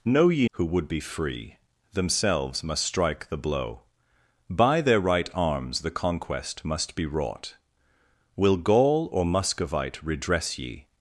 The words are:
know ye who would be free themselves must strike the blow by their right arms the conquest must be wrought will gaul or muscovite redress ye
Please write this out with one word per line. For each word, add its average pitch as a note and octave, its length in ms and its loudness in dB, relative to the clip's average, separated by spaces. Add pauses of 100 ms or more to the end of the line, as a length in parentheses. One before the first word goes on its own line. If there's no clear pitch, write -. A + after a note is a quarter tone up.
know C#3+ 240 6
ye C#3+ 240 2
who F2+ 140 0
would E2 200 0
be D#2 140 -2
free B1+ 560 -6 (380)
themselves F2+ 680 0
must D#2 220 -4
strike E2 440 -2
the E2 80 -6
blow C2+ 440 -4 (720)
by B2+ 320 4
their A#2+ 180 4
right F2+ 340 2
arms C#2+ 460 0
the E2 100 -4
conquest E2 720 -4
must D#2 300 -4
be E2 120 -2
wrought C#2+ 480 -4 (800)
will G2 200 6
gaul B2+ 560 4
or F2+ 120 0
muscovite D#2+ 760 -2
redress D#2 560 -2
ye B1+ 260 -10 (160)